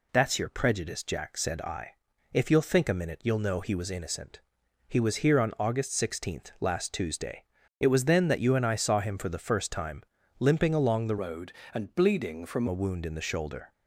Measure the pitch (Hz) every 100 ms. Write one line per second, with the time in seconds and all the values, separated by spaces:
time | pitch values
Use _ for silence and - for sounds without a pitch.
0 | _ 127 135 - 78 - 127 101 85 82
1 | - 78 78 - - 78 - 80 - _
2 | _ _ _ 135 - 156 - 139 117 90
3 | 82 80 113 110 104 90 - 92 87 90
4 | 82 - - - _ _ _ _ _ 127
5 | 113 - 151 143 110 - 110 123 131 -
6 | 113 - - 71 - - 95 87 - -
7 | 87 - - - _ _ _ _ 135 131
8 | 131 175 175 135 120 131 120 110 - 104
9 | 107 98 92 85 - 107 - - 78 71
10 | - _ _ _ 127 156 165 156 127 113
11 | 113 104 90 82 90 - - 120 101 -
12 | 190 202 87 80 85 120 117 90 98 90
13 | 82 78 - 85 78 64 - _